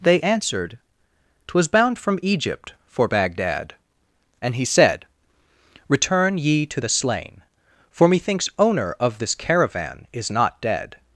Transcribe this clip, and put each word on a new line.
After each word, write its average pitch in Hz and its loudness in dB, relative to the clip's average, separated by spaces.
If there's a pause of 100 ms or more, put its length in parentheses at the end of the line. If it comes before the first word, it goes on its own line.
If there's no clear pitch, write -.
they 170 4
answered, 120 -4 (680)
"'Twas 175 0
bound 233 2
from 196 -2
Egypt 180 -4 (160)
for 117 0
Baghdad;" 90 -2 (680)
and 120 -4
he 127 -2
said, - 2 (840)
"Return 185 0
ye 151 0
to - -8
the 113 -6
slain, - -4 (480)
for 170 4
methinks 185 0 (100)
owner 180 2
of 117 -2
this 110 -4
caravan 104 -2
is 120 -8
not 107 -2
dead." - -4 (180)